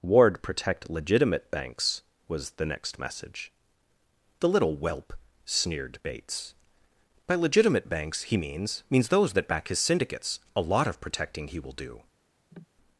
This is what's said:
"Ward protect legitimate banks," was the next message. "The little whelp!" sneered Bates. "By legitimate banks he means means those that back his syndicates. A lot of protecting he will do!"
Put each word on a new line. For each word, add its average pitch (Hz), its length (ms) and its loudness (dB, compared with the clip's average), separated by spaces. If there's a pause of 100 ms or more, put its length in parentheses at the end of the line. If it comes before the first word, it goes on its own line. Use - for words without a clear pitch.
"Ward 104 380 6
protect - 480 -6
legitimate 87 600 2
banks," - 500 -6 (260)
was 76 240 -6
the - 140 -4
next - 320 -8
message. - 540 -12 (880)
"The 175 100 4
little 139 280 2
whelp!" - 360 -4 (320)
sneered 69 560 -4
Bates. - 540 -10 (720)
"By 180 80 2
legitimate 170 520 4
banks 80 360 -4
he - 140 0
means 80 520 -4
means 127 200 4
those 185 240 4
that 92 140 0
back 78 200 -4
his 90 100 -2
syndicates. - 640 -2 (160)
A 101 60 2
lot 90 260 2
of 87 140 -6
protecting - 480 -6
he 85 100 -8
will 67 140 -12
do!" 60 280 -14 (1000)